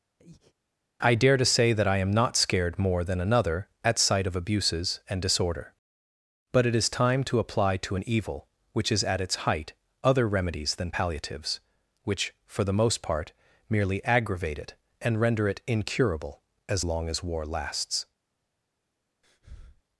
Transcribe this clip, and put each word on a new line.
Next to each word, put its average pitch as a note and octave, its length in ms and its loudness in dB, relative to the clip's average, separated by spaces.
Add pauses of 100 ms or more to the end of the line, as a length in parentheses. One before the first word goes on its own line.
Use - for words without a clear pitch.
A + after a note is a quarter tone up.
(1040)
I A#2+ 120 6
dare C3 220 6
to B2+ 80 2
say A#2 280 4
that G#2 140 2
I G2 100 2
am F#2+ 140 2
not A2+ 260 2
scared F2 400 0
more F#2 260 0
than F2+ 160 -2
another F#2 480 0 (160)
at A#2 140 2
sight G2 300 2
of F2 80 -4
abuses F#2 640 -2 (100)
and F#2+ 100 -2
disorder, F2 540 -2 (800)
but B2 160 4
it A#2 80 0
is A2 140 2
time C3 340 2
to A#2 160 0
apply G2 380 0
to - 180 -6
an F#2 120 -2
evil G2 420 -2 (260)
which A2 180 -2
is G#2 140 0
at F#2+ 160 0
its - 260 -4
height G2 260 -2 (300)
other C3 240 4
remedies F2 480 -2
than F2 160 -6
palliatives, D#2+ 720 -6 (440)
which, - 280 -4 (140)
for - 180 -2
the F#2+ 80 0
most A2+ 300 0
part, D#2+ 300 -4 (360)
merely G2 380 0
aggravate F#2+ 520 0
it - 160 -14 (280)
and A2+ 180 0
render A2+ 300 2
it G2 160 -6
incurable G2 760 -2 (260)
as F2+ 200 -2
long E2 240 -2
as E2 160 -6
war E2 200 -4
lasts. D2+ 600 -6 (1900)